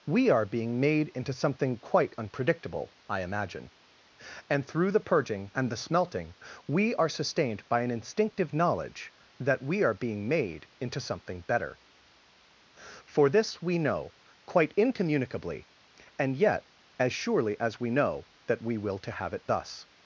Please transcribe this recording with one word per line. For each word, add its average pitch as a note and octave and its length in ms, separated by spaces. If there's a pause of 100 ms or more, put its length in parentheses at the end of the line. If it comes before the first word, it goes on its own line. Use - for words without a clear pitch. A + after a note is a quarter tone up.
We A3 240
are A2+ 160
being A#2 320
made D3+ 300
into B2+ 220
something C3+ 460
quite - 400
unpredictable, A#2 800 (120)
I G2 140
imagine: F#2 480 (800)
and C#3+ 160
through F3 240
the G3+ 160
purging A2 500
and B2+ 160
the A2+ 40
smelting, G#2+ 600 (320)
we G3+ 260
are D#3+ 140
sustained C#3 580
by A#2+ 140
an B2 100
instinctive E3+ 640
knowledge C#3+ 600 (260)
that B2+ 220
we F3+ 200
are A#2 120
being G#2 340
made G#2+ 400 (120)
into B2+ 200
something F#2 400
better. F2+ 380 (960)
For - 560
this G#3+ 320
we E3+ 160
know, G2 340 (340)
quite D#3+ 300
incommunicably, D3 920 (520)
and C3+ 180
yet F3 300 (320)
as B2+ 120
surely B2+ 480
as A#2 220
we A#2+ 80
know A2+ 380 (180)
that A#2 160
we A#2 160
will G2+ 220
to - 120
have F#2+ 220
it - 140
thus. - 400 (180)